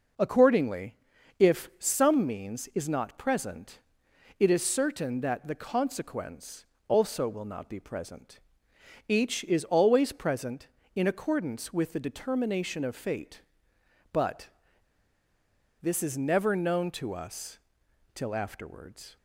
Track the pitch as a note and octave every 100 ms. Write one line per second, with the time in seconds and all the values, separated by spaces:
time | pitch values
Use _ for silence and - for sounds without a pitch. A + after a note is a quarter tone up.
0 | _ - G3 B3 C4 A#3 B2+ F#2 G2+ _
1 | _ _ _ _ F#3 D#3+ - _ - -
2 | C#4 D#4 D#3 G#2 G2 A#2 - F#3+ D3 D3
3 | A2 - - B3+ G#2 E2 G2 - _ _
4 | _ _ - _ F#3+ F3 - - C#4+ -
5 | C#3 B2 C3+ A#2+ D3 D3+ - A#3+ C4+ -
6 | - A#2 F2 E2+ - - _ _ - G3+
7 | G#3+ - B2 G#2 G#2 F2+ - G2+ - G2+
8 | E2 F2 - - _ _ _ _ - -
9 | - G#3+ A#3+ - - E3 - E3 G#3 B3
10 | C#4 - E3+ C3 B2 C3 - _ _ -
11 | F#3 F#3+ - D#4 E3 A#2 - F3 D#3+ E3
12 | C3+ - - B3+ A#3 F#3+ F3+ E3 C3 -
13 | G3+ C#3+ - - _ _ _ _ _ _
14 | _ D#3+ A#2+ - - _ _ _ _ _
15 | _ _ _ _ _ _ _ _ D#3+ E3+
16 | D#3+ C3+ C3+ F#3 G#3 G3 E3+ F3 F3 -
17 | A2 F2+ E2+ - - - _ _ _ _
18 | _ - A#2 A2 G2+ - G2+ - - -
19 | - _